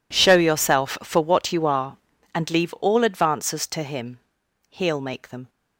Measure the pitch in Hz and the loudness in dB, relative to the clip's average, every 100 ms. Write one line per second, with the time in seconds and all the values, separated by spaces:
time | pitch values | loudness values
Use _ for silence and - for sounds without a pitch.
0 | _ - - 180 165 151 - 139 135 - | _ 2 6 6 6 2 2 2 2 -8
1 | - 175 156 180 - - 160 135 135 - | -2 0 2 0 0 -2 0 0 -4 -12
2 | _ _ _ 160 160 165 170 - 196 220 | _ _ _ -6 -2 0 -2 -2 0 2
3 | 233 190 156 135 - 156 - 160 139 143 | 2 2 0 0 -4 -6 -6 -6 -6 -8
4 | 120 123 _ _ _ _ _ - 180 147 | -10 -14 _ _ _ _ _ -6 -4 -4
5 | 135 127 - 123 127 _ _ | -6 -10 -14 -16 -16 _ _